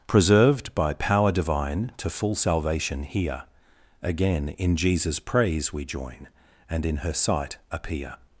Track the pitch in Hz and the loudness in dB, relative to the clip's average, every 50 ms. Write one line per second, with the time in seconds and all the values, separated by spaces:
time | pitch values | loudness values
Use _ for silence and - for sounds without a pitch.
0 | _ - - 107 87 92 104 104 117 139 147 123 - - - - 78 76 73 - | _ 4 4 6 8 8 8 8 8 6 4 2 -4 -6 -2 -2 -2 -2 -2 -4
1 | - - 101 101 104 101 87 92 82 82 76 73 71 71 76 92 113 - - - | 0 0 2 4 4 4 2 2 0 0 0 0 -2 -2 -4 -4 -4 -6 -8 -6
2 | - 82 - - 107 82 80 - - 92 82 82 76 78 80 78 - - 73 69 | -8 -6 -4 -2 -4 -2 -2 -2 0 0 0 0 0 0 -2 -2 -4 -4 -6 -6
3 | 71 - - 104 90 76 67 67 - _ _ _ _ _ _ _ _ _ _ _ | -8 -4 -4 -2 -2 -2 -4 -8 -12 _ _ _ _ _ _ _ _ _ _ _
4 | - 87 85 80 92 95 92 76 71 73 - - 95 87 87 76 90 95 92 82 | -4 -4 -2 0 2 2 2 0 -2 -4 -6 -2 0 0 2 2 2 2 2 2
5 | - 82 73 - _ - - 123 117 95 80 78 71 - - 73 71 - - 69 | 0 -4 -4 -6 _ -2 0 0 2 2 0 -2 -4 -4 -6 -6 -8 -8 -8 -10
6 | 65 62 62 - 67 - _ _ _ _ _ _ _ - 82 82 78 82 78 71 | -10 -10 -14 -16 -20 -20 _ _ _ _ _ _ _ -6 -4 -2 0 0 -2 0
7 | - 82 78 - - - 95 73 69 - - - _ _ - - - - 82 71 | -2 -4 -4 -2 0 0 0 -2 -2 -6 -12 -18 _ _ -10 -10 -6 -6 -6 -6
8 | 67 - 62 - - _ _ _ | -8 -10 -14 -18 -20 _ _ _